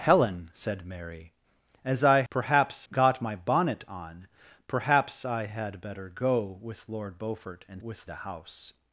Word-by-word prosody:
Helen," 85 -3 +5
said 95 -2 -6
Mary," 85 -2 -12 0.5
as 130 +1 0
I 135 -1 +8
perhaps 135 +2 +2
got 130 0 +4
my 110 -3 -4
bonnet 90 - +1
on, 90 -1 -13 0.4
perhaps 140 -2 +2
I 115 -4 -3
had 105 -3 -8
better 95 -2 -11
go 110 -2 -1
with 115 -1 -13
Lord 105 -4 -8
Beaufort 95 -4 -9
and 95 -1 -14
with 115 0 -13
the - - -12
house. - - -9
105 Hz, 150 wpm, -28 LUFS, 90-125 Hz, 0.5 s, I